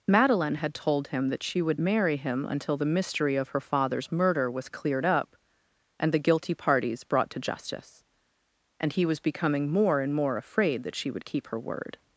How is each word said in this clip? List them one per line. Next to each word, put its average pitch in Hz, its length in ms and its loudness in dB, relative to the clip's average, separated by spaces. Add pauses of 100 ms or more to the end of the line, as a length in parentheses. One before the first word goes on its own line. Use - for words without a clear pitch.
Madeleine 196 480 4
had 151 180 -4
told 143 360 0
him 135 200 0
that 135 140 -2
she - 180 -2
would 160 180 0
marry 180 380 2
him 135 280 -2
until 143 320 -2
the 147 80 -2
mystery 151 520 0
of 135 140 -2
her 139 100 -2
father's 131 520 -2
murder 165 380 2
was 127 180 -6
cleared 135 380 -2
up 170 300 0 (640)
and 160 120 2
the 156 60 2
guilty 160 360 2
parties 123 500 0
brought - 260 0
to 135 100 -8
justice, - 640 -8 (760)
and 151 120 -2
he 180 120 2
was 160 160 0
becoming 147 500 -2
more 175 300 2
and 139 140 -2
more 143 220 0
afraid 131 480 0
that 87 100 -8
she - 160 -4
would - 140 -8
keep - 240 -6
her 113 100 -6
word. - 400 -8 (200)